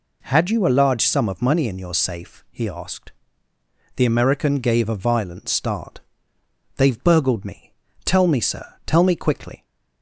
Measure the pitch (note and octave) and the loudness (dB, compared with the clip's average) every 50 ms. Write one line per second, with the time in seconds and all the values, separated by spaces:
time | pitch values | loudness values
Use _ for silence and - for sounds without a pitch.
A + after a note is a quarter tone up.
0 | _ _ _ _ - - C3 D3+ F3 F3+ A3 A#3 G3 D3+ B2 C3+ C#3 C3+ B2+ A#2+ | _ _ _ _ -8 0 0 0 2 2 0 0 2 2 2 2 2 2 0 0
1 | - - - D3 A#2+ G2+ F#2 - B2 B2 D#3 F3 C#3+ A2 F#2 F#2 F#2 F2 E2+ - | -2 -2 0 0 -2 -2 -2 0 0 0 2 0 -2 -4 -6 -8 -8 -6 -6 -6
2 | - - F2 E2+ F2 - - - _ _ _ - A#2 G2+ D#2 E2+ - - - - | -4 -6 -6 -10 -12 -14 -20 -20 _ _ _ -6 -6 -6 -6 -8 -12 -12 -14 -16
3 | _ - _ _ _ _ _ _ _ _ _ _ _ _ _ _ _ _ _ - | _ -20 _ _ _ _ _ _ _ _ _ _ _ _ _ _ _ _ _ 0
4 | B2+ A#2 A2+ A#2+ A#2+ C3 C#3+ - - C#3+ C#3+ C#3 A2+ B2 A2+ A#2+ A2 G2+ A2+ F#2+ | 2 2 4 4 4 2 2 2 0 -2 -2 0 0 2 2 2 0 0 -4 -2
5 | F#2 A#2+ A#2+ A#2 G#2 F2+ F2 F#2+ _ - - - - A#2+ G#2 F2+ - - _ - | 0 0 0 0 -2 -4 -10 -12 _ -6 -6 -4 -4 -4 -4 -4 -8 -12 _ -20
6 | _ _ _ _ _ _ _ _ _ _ _ _ _ _ _ - C3+ C#3 A#2+ - | _ _ _ _ _ _ _ _ _ _ _ _ _ _ _ 2 2 2 2 2
7 | _ F3+ E3+ D#3+ C#3 C3 A#2+ G2+ G2 G2+ F2+ - _ _ _ _ _ _ _ - | _ 4 4 4 4 2 -2 -2 -6 -10 -12 -12 _ _ _ _ _ _ _ -10
8 | _ - - F#3 F#3 F3 D3+ A#2+ - - - - - - - _ - - D3+ E3 | _ 0 2 4 4 4 2 0 -2 -4 -6 -8 -12 -16 -20 _ -4 2 2 4
9 | F3+ F#3 F3 - - D#3+ C#3+ - - - - - _ _ _ _ _ _ _ _ | 4 4 0 0 0 -2 -2 -2 -8 -14 -14 -16 _ _ _ _ _ _ _ _